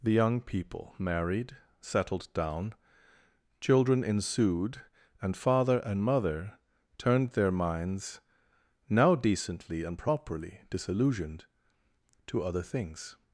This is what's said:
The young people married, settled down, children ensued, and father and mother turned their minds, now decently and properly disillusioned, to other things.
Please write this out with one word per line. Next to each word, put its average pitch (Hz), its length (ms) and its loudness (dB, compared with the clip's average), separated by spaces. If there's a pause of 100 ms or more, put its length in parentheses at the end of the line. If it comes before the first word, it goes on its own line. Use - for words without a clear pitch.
The 113 100 4
young 113 280 4
people - 560 -8
married, 90 600 -2 (220)
settled - 540 -2
down, 82 400 -4 (840)
children 131 440 4
ensued, 104 760 0 (400)
and 95 160 -2
father 127 480 2
and 101 180 -2
mother 104 540 -2 (400)
turned 123 340 2
their 101 200 2
minds, 90 680 -2 (720)
now 131 240 6
decently 92 680 -2
and 85 160 -6
properly 87 720 -4
disillusioned, 95 760 -2 (840)
to 107 140 -2
other 87 200 -2
things. 85 540 -8 (180)